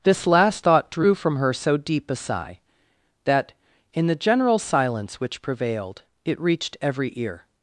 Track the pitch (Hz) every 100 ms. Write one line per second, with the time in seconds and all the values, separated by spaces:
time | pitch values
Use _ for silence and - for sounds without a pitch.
0 | 190 190 185 170 208 202 175 160 - -
1 | 202 196 160 139 135 127 156 147 143 151
2 | - 131 - 98 85 90 _ _ _ _
3 | _ _ - 139 - _ _ _ _ -
4 | 165 160 214 247 254 220 - 147 127 113
5 | 101 - 123 - - 123 120 110 95 101
6 | _ _ - 147 170 170 - - 147 131
7 | 131 120 113 87 _ _